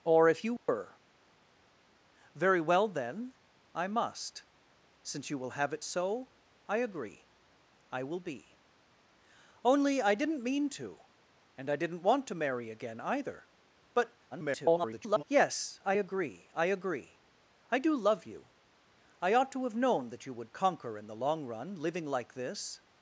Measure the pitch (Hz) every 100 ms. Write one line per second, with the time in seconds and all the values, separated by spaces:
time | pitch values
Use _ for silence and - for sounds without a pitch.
0 | 165 160 165 160 220 240 - 113 92 -
1 | _ _ _ _ _ _ _ _ _ _
2 | _ _ - 147 180 180 156 175 214 160
3 | 120 175 254 _ _ _ _ 160 185 226
4 | 143 - - - _ _ _ _ _ _
5 | - 151 - 143 127 131 143 151 - 180
6 | 185 233 262 _ _ _ - 214 247 175
7 | 110 - _ _ _ _ _ _ _ 127
8 | 135 180 180 120 - _ _ _ _ _
9 | _ _ _ - - _ 240 285 277 269
10 | 202 208 302 311 233 277 285 - 113 80
11 | - _ _ _ _ - 135 147 165 170
12 | 180 277 262 180 147 123 113 110 120 113
13 | 151 262 - 92 - _ _ _ _ 240
14 | 233 _ _ 147 147 131 151 170 143 110
15 | 220 208 143 277 151 - - - 196 202
16 | 185 190 151 90 - 147 170 190 190 143
17 | - - _ _ _ _ _ 254 311 294
18 | 202 202 - 85 - _ _ _ _ _
19 | _ _ 180 233 262 262 254 220 262 180
20 | 123 117 135 117 117 - 190 165 123 107
21 | 104 110 135 160 131 110 151 196 156 175
22 | 151 131 113 131 127 202 - - _ _